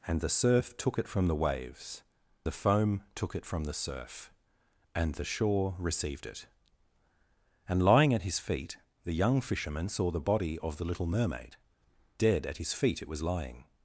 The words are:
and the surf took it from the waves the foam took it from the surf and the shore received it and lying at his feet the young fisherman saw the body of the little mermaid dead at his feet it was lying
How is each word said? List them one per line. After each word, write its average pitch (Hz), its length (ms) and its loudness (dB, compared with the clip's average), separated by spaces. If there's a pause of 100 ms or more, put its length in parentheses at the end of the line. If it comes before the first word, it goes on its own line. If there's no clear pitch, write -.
and 82 120 0
the 78 100 -2
surf 123 480 2
took - 200 -2
it - 100 -2
from 95 200 2
the 80 80 4
waves 67 680 -4 (440)
the - 100 -4
foam 104 480 2 (100)
took - 200 -6
it 85 120 -6
from 80 180 -2
the 73 80 -4
surf - 580 -10 (640)
and 82 200 0
the 73 100 -4
shore 98 540 0
received 80 480 -4
it - 200 -12 (1200)
and 92 160 4
lying 127 300 8
at 101 100 2
his 90 160 -4
feet - 380 -6 (280)
the 85 100 -2
young 117 260 4
fisherman 82 480 -4
saw 90 220 -2
the 82 100 -2
body 87 380 0
of 78 180 -4
the - 80 -6
little 87 220 -2
mermaid 85 500 -2 (600)
dead 101 260 4
at 69 140 -6
his - 160 -6
feet - 260 0
it - 80 -12
was 78 140 -6
lying 71 420 -4 (200)